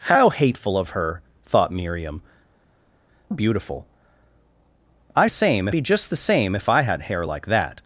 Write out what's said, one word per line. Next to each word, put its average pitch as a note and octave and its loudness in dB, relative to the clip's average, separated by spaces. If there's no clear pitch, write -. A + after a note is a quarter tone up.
How B3 4
hateful A#2+ 0
of F2+ -4
her, E2 -4
thought G2+ 2
Miriam... E2+ -6
Beautiful. G#2 -2
I G#3+ 4
same G2+ 0
be E3 0
just G3+ -2
the E3 -2
same G#2+ 2
if - -2
I B2+ 4
had F2+ -2
hair F2 -4
like D2+ -6
that G2 0